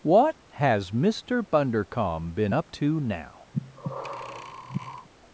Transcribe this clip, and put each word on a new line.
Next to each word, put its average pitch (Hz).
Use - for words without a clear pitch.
"What 226
has 104
Mister 214
Bundercombe 107
been 107
up -
to 151
now?" 90